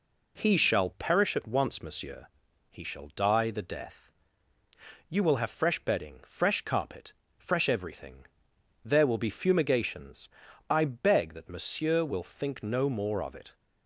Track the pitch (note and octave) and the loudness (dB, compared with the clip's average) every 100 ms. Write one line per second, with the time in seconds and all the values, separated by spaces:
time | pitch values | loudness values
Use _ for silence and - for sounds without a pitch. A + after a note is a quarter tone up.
0 | _ _ _ - G#3+ F3+ - G#2+ F#2 - | _ _ _ 0 2 4 4 4 2 -2
1 | - F3+ G3+ - - B2 C#3 - E2 - | 0 2 2 -2 -2 0 0 -2 -8 -8
2 | C#2 C2 - _ _ _ _ - D#2+ D2+ | -8 -12 -16 _ _ _ _ -12 -10 -10
3 | D2 - G2+ A2 A2+ G#2 F#2 D2+ A#1+ - | -12 0 4 4 2 -4 -8 -8 -10 -16
4 | - _ _ _ _ _ _ _ - - | -20 _ _ _ _ _ _ _ -20 -20
5 | _ F3 F3 C3 A#2 - E3 - - F#2+ | _ 0 2 2 0 0 0 0 -2 -2
6 | D2+ C#2+ - - F#3 - - A#2 - - | -4 -14 -20 0 0 0 0 -2 -2 -12
7 | - _ _ _ - F3 - A2+ F2+ - | -18 _ _ _ -4 0 2 0 -2 -10
8 | C#2 C2 - _ _ _ _ _ A2 D3 | -16 -18 -20 _ _ _ _ _ 2 4
9 | C#3+ A2 A2+ - F#3 F3+ C#3+ B2+ A2 - | 4 2 -2 0 2 2 2 0 0 -8
10 | C#2 - - - - - _ D#3 D3+ A#2+ | -14 -16 -18 -20 -20 -20 _ 2 2 2
11 | G3 F3 E2 D#2+ - F2 - - D#3 E3 | 4 4 2 -10 -10 -6 -4 -2 0 0
12 | D#3+ F#2+ - - C#3+ C3 G#2 B2 C#3+ A2+ | 0 -4 -6 -6 -6 -4 -2 0 0 0
13 | G#2 G#2 C#2 C#2 - _ _ _ | -2 -2 -4 -8 -18 _ _ _